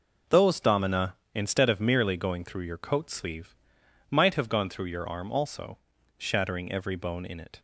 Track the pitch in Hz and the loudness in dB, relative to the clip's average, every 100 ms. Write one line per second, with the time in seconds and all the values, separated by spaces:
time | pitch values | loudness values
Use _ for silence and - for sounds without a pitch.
0 | _ _ _ 170 196 - 117 101 95 92 | _ _ _ 6 6 4 2 4 2 2
1 | 92 - _ 110 104 - 127 95 110 127 | 0 -6 _ -6 -2 4 4 4 4 4
2 | 104 90 95 87 87 98 87 85 - 147 | 2 0 -2 -4 -6 -8 -6 -8 -2 -2
3 | 165 - 87 80 82 _ _ _ _ _ | -2 -8 -8 -8 -12 _ _ _ _ _
4 | _ 147 185 156 113 110 98 - 92 87 | _ 2 4 2 0 0 0 -4 -6 -4
5 | 85 87 95 131 147 - - - _ _ | -6 -8 -4 -4 -4 -8 -12 -14 _ _
6 | _ _ - 104 95 90 87 95 95 90 | _ _ -2 0 0 -4 -4 -6 -4 -4
7 | 87 87 90 85 80 - | -4 -6 -8 -12 -14 -20